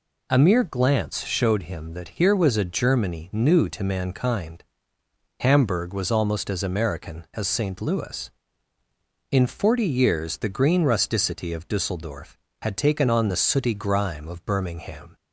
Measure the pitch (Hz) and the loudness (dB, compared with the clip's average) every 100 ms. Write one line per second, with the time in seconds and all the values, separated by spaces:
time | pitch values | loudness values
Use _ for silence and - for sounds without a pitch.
0 | _ _ _ 131 156 240 196 120 127 135 | _ _ _ 4 6 4 2 0 2 2
1 | 76 - - - 120 104 80 85 80 82 | -2 -8 -6 0 2 0 -2 -8 -8 -10
2 | 87 - 185 202 160 107 92 - 123 131 | -12 0 2 4 4 2 -2 0 2 2
3 | 98 82 85 107 127 175 95 - 98 92 | 0 -4 -6 0 4 4 2 -2 -2 0
4 | 92 - 127 113 82 82 - _ _ _ | -2 -2 -2 -2 -4 -14 -20 _ _ _
5 | _ _ _ _ 127 143 104 90 87 98 | _ _ _ _ 2 4 4 0 -2 -4
6 | 87 110 107 104 - 92 95 95 113 95 | 0 2 2 0 -2 -2 0 0 0 -2
7 | - 80 - - 101 - 101 92 117 185 | -8 -12 -10 -6 -4 -2 -4 -4 -4 -4
8 | - - - _ _ _ _ _ _ _ | -6 -12 -14 _ _ _ _ _ _ _
9 | _ _ _ 135 127 - 208 240 202 127 | _ _ _ 2 2 2 0 2 0 2
10 | 120 82 80 - 113 95 139 180 151 110 | 2 2 -4 -4 -6 0 2 2 2 2
11 | - 110 - 87 87 82 - 101 - 87 | 0 -2 -2 -4 -6 -6 -4 -4 -2 -6
12 | 80 71 - _ _ _ 113 101 147 151 | -6 -12 -16 _ _ _ -6 0 0 2
13 | 131 117 110 90 - 139 123 104 98 98 | 2 2 2 0 0 0 0 -2 0 0
14 | 98 78 78 85 - 98 92 82 - 71 | 0 -4 -8 -8 -2 -2 -2 -6 -10 -12
15 | 82 - _ | -16 -20 _